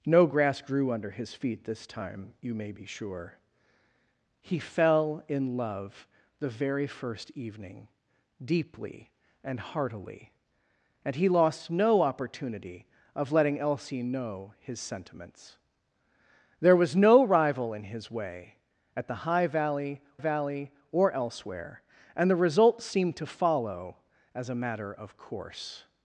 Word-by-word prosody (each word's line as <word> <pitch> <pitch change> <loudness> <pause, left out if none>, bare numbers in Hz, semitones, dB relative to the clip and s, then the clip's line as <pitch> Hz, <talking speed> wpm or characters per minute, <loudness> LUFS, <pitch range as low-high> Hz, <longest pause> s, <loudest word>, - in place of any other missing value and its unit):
No 170 +3 +8
grass 140 -2 +2
grew 135 -1 -1
under 105 -3 -5
his 110 +2 -9
feet 120 -5 -6
this 110 0 -8
time, 100 +3 -11
you 120 -2 -6
may 105 -1 -7
be 100 -1 -16
sure. 95 -4 -10 1.0
He 180 - -4
fell 155 -1 +2
in 135 -4 -2
love 100 -5 -7 0.3
the 145 - -3
very 140 +4 -2
first 120 -5 -9
evening, 110 -8 -13 0.6
deeply 165 +4 -4 0.3
and 130 -2 -6
heartily, 125 - -7 0.7
and 140 - -3
he 190 +6 +3
lost 160 -2 +3
no 205 +4 +5
opportunity 120 - -5 0.3
of 145 -1 -4
letting 150 -2 +4
Elsie 145 -3 -3
know 115 -6 -6
his 125 -4 -10
sentiments. - - -12 1.0
There 180 +2 +9
was 175 -1 +3
no 220 +7 +10
rival 150 - +3
in 105 0 -10
his 105 +1 -11
way 95 -6 -9 0.4
at - - -6
the - - -7
High 175 +2 +2
Valley 145 -3 -2
Valley 145 -2 -3 0.2
or 190 +3 +5
elsewhere, 120 - -7 0.3
and 175 +2 +3
the 190 - +5
result 215 +7 +6
seemed 195 -7 -1
to 155 - -7
follow 110 - -1 0.4
as 125 0 -8
a 130 - -4
matter 110 -4 -5
of 105 -3 -16
course. - - -11
140 Hz, 135 wpm, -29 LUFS, 110-160 Hz, 1.0 s, no